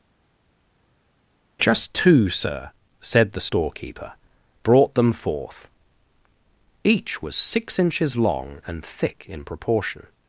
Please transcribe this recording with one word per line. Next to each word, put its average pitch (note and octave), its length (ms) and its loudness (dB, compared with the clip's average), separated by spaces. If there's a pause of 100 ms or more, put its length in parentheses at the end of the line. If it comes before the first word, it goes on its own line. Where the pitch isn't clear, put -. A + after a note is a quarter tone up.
(1600)
"Just - 320 0
two, B2+ 380 6
sir," C#2 400 -6 (320)
said G#2+ 320 2
the F2+ 120 -6
storekeeper, - 680 -4 (520)
brought C3 320 4
them A#2+ 160 4
forth. D2+ 560 -8 (1120)
Each - 400 0
was - 140 -8
six - 420 -2
inches D#3 400 0
long C#2+ 480 -2
and E2+ 180 -8
thick - 440 -8
in D#2 160 -12
proportion. - 640 -4 (220)